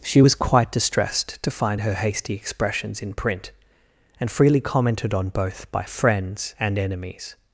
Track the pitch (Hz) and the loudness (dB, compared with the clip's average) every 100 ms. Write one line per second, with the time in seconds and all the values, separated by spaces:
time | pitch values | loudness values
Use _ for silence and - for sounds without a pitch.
0 | - 139 - - - 127 113 123 - - | 4 6 6 4 2 2 2 -2 0 0
1 | 104 - - - - - 110 104 107 95 | 0 -4 -8 -8 -8 -2 -2 0 -2 0
2 | 110 107 - 101 - - 104 - 107 104 | -2 -2 -6 -8 -8 -2 -2 -2 -8 -8
3 | 104 95 117 92 - - _ _ _ _ | -8 -4 -4 -4 -10 -20 _ _ _ _
4 | _ _ 117 - 147 143 - 135 120 110 | _ _ -6 4 6 6 2 2 2 0
5 | 110 101 92 104 92 - - 98 95 - | -2 -2 -2 -2 -4 -6 -6 -6 -6 0
6 | 123 101 95 101 - - 107 101 95 92 | 2 2 -2 -8 -10 -4 -2 0 -2 -4
7 | 90 - - - _ | -8 -12 -16 -18 _